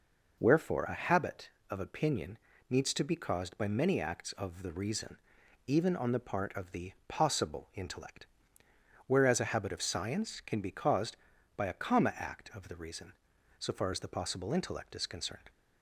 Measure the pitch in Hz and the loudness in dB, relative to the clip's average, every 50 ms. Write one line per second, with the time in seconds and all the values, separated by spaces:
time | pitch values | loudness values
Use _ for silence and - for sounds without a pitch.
0 | _ _ _ _ _ _ _ _ - 110 143 156 - - 78 71 71 - 90 - | _ _ _ _ _ _ _ _ 6 8 8 8 6 0 -2 -2 -2 -2 -4 -6
1 | - - 170 180 123 - - - - - _ _ _ _ 104 95 92 - - - | 2 4 4 4 4 0 -8 -10 -20 -20 _ _ _ _ -6 -6 -6 -8 -4 0
2 | 156 156 147 98 69 - 107 - _ _ _ - _ _ 127 131 135 - - - | 0 0 2 0 -2 -6 -10 -14 _ _ _ -20 _ _ 2 2 2 2 0 0
3 | 131 135 143 - - - 95 87 92 95 - - 110 101 104 117 151 196 175 110 | 0 0 -2 -2 0 -2 0 0 0 -4 -4 -2 -2 0 2 2 2 2 2 2
4 | 78 78 90 - - - - - 98 92 87 92 90 92 78 90 101 104 110 - | 0 -2 -4 -6 -8 -12 -8 -6 -8 -8 -8 -8 -8 -6 -4 -2 -2 -2 -2 -4
5 | - - - - _ _ - - _ _ - _ _ - 139 165 170 190 180 - | -6 -8 -14 -18 _ _ -20 -20 _ _ -20 _ _ 2 2 4 4 4 2 2
6 | 123 120 120 120 - - - 98 95 - - 101 92 - - 90 87 95 - _ | 0 0 0 0 -2 -2 -2 -2 -2 -2 -4 -8 -10 -8 -8 -8 -8 -10 -12 _
7 | _ - - - 160 143 - - 110 78 73 67 - _ _ 104 92 - - - | _ -12 0 2 2 2 4 0 0 -2 -2 -10 -12 _ _ -8 -8 -8 -8 -10
8 | - - _ - - _ _ _ _ _ _ - - _ _ _ _ _ - - | -12 -14 _ -18 -20 _ _ _ _ _ _ -20 -20 _ _ _ _ _ -20 -20
9 | - - 127 135 135 127 120 - 127 - - 113 98 95 - - - - - 90 | 0 4 6 8 8 8 8 6 2 2 0 0 0 0 -4 -4 -4 -2 -2 -2
10 | 90 110 139 202 220 - - - - - - 110 95 95 - - - 151 127 95 | -2 0 -2 -2 -2 -4 -6 -12 -6 -4 -2 -2 -2 -4 -8 0 2 4 4 4
11 | 110 - - _ _ _ _ _ _ _ _ - 101 92 - _ - - 240 240 | 2 -2 -6 _ _ _ _ _ _ _ _ -4 -2 -2 -2 _ -2 2 4 4
12 | 156 107 - - - 71 67 - - - - 104 95 - 90 82 82 82 82 - | 4 4 0 -2 -8 -8 -10 -12 -16 -16 -14 -14 -12 -12 -12 -10 -10 -10 -10 -12
13 | - 85 - _ _ _ _ _ _ _ _ _ - - 110 - 104 92 92 - | -14 -16 -20 _ _ _ _ _ _ _ _ _ -4 -4 0 0 0 0 0 -2
14 | - - - - 90 - - 95 90 98 147 185 - - 80 73 - _ - - | -6 -4 -4 -4 -2 -2 -4 -4 -2 0 0 0 0 -2 -6 -8 -8 _ -6 -6
15 | - - - 87 - - - - - - _ _ _ _ _ _ | -6 -6 -6 -8 -6 -8 -8 -10 -18 -20 _ _ _ _ _ _